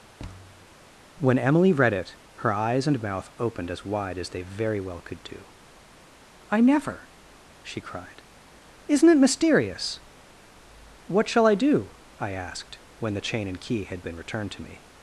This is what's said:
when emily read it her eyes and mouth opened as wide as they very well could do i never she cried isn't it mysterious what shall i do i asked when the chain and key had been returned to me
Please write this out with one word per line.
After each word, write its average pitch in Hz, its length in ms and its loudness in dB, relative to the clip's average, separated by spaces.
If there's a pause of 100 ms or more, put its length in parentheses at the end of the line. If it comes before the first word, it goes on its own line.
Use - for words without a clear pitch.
(1200)
when 127 180 4
emily 160 340 4
read 131 200 4
it 92 220 -6 (200)
her 113 200 -2
eyes 117 320 -2
and 135 160 0
mouth 98 280 -8 (100)
opened 92 320 -4
as - 120 -10
wide 98 320 -6
as 87 120 -8
they 92 140 -10
very 104 360 -4
well 90 220 -8
could - 240 -14
do - 220 -16 (1040)
i 214 100 2
never 247 480 2 (540)
she - 180 -12
cried - 420 -14 (680)
isn't 294 200 6
it 330 100 8
mysterious 254 800 2 (1080)
what 202 180 0
shall 226 180 2
i 214 120 6
do 196 380 2 (260)
i 107 100 -4
asked 92 480 -10 (220)
when 107 140 -2
the 98 120 -6
chain 107 220 -4
and 90 100 -8
key 110 240 -4
had 90 180 -10
been 85 140 -10
returned 98 380 -8
to - 100 -16
me 85 240 -18 (160)